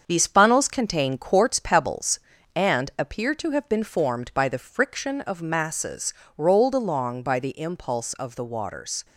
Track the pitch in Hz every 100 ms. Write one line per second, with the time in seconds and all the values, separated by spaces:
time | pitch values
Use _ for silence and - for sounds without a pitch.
0 | - 170 - 196 214 254 277 - 220 170
1 | 135 135 - 190 247 - - 170 127 -
2 | - - _ _ _ 160 190 131 139 -
3 | 147 - 233 302 330 285 - 214 214 190
4 | 143 120 123 - 135 123 - - 139 -
5 | 180 185 - 180 165 165 160 - - 69
6 | - - - - 156 202 254 262 208 143
7 | 123 123 131 127 135 - 156 180 - 120
8 | - - 131 123 120 113 98 73 58 -
9 | -